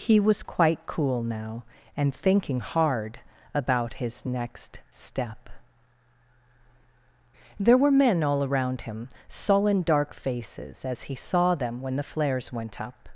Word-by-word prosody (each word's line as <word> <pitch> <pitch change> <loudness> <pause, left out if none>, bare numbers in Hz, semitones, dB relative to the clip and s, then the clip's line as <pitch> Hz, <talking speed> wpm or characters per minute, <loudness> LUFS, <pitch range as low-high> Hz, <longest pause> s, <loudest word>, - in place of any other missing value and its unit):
He 220 -2 +8
was 210 0 +3
quite 165 -2 +1
cool 130 -6 -1
now 115 0 -5 0.3
and 145 -1 +1
thinking 180 -3 +1
hard 120 -4 -1 0.3
about 130 -3 0
his 120 0 -4
next 125 -2 -6
step. 120 -4 -7 2.1
There 235 +5 +7
were 285 +2 +5
men 255 - +5
all 145 -1 +2
around 130 -2 -1
him, 115 +2 -9 0.2
sullen 200 -1 +2
dark 145 -3 +2
faces 120 - -6
as 125 -2 -4
he 140 - -7
saw 180 +7 +2
them 125 -6 -4
when 130 0 -3
the 145 - -4
flares 135 -5 -1
went 115 -3 -7
up. 120 +4 -11
135 Hz, 135 wpm, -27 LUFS, 120-165 Hz, 2.1 s, He